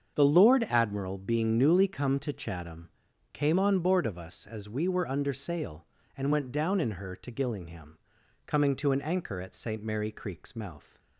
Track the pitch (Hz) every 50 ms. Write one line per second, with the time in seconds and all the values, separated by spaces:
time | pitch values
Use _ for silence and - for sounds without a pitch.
0 | _ _ _ 147 143 143 147 170 202 233 262 262 226 - 117 120 117 107 101 101
1 | 95 92 98 95 98 104 117 113 113 113 110 117 131 151 170 185 196 196 - -
2 | 143 135 135 135 - 151 135 - - 113 95 90 87 85 80 82 85 - _ _
3 | _ _ _ _ _ _ - - 147 151 165 190 196 202 202 185 160 185 190 185
4 | 143 113 87 87 85 85 - - - - 113 107 101 104 107 131 170 185 180 185
5 | 175 127 135 143 139 139 131 - - - 170 170 143 85 78 82 - _ _ _
6 | _ _ _ - 135 143 151 151 139 127 120 147 156 175 202 196 151 113 104 87
7 | 98 95 92 - - 123 117 - 135 123 113 98 87 80 85 82 76 76 80 _
8 | _ _ _ _ _ _ _ _ _ - - 147 147 139 135 127 - 143 135 139
9 | - 151 175 185 175 - 101 90 92 95 - - - 117 110 110 104 110 107 107
10 | 107 110 107 - - 104 87 - - - - 117 107 92 78 71 - - _ _
11 | _ _ _